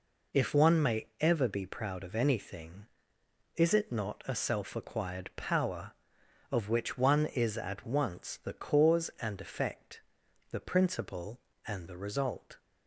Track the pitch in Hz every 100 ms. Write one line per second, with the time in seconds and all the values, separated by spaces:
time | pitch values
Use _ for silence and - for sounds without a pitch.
0 | _ _ _ 143 127 147 156 165 139 110
1 | - _ 156 165 120 101 92 - 104 92
2 | 90 110 143 117 - 87 82 90 104 _
3 | _ _ _ _ _ - 165 208 - 117
4 | 98 - - 123 - 110 98 113 - 113
5 | 92 92 92 - - 165 120 87 98 _
6 | _ _ _ _ _ 127 101 117 - -
7 | 131 147 151 127 117 104 98 101 113 139
8 | 123 87 - - - - - 147 156 170
9 | 160 - 113 98 - - 123 - _ -
10 | _ _ _ _ _ 107 - 180 185 -
11 | 104 90 90 123 _ _ - 98 87 90
12 | 101 113 135 90 _ - _ _